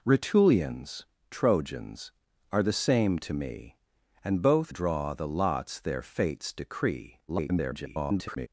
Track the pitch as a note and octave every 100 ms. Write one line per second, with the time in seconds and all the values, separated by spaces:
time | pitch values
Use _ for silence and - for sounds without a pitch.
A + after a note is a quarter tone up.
0 | - C3+ - G#3 G3 G#2+ C#2+ B1 - -
1 | - _ _ - B2+ F#2 C#2+ C2 G#1 A1
2 | - _ _ _ _ G2+ G2+ - - B2
3 | G#2 F2 - D2 C2+ A1+ A#1 _ _ _
4 | _ _ G2+ F#2+ A#2 D#3 D#3+ - F2 D#2
5 | D2 C#2+ D2+ D#2+ F#2+ C#2 - - E2 C2
6 | - - F2+ C#2+ - - C#2+ - B2+ C2+
7 | - _ - F2 D#2 F2+ C2+ - C2+ D#2
8 | C#2+ F#2+ - C2 B1+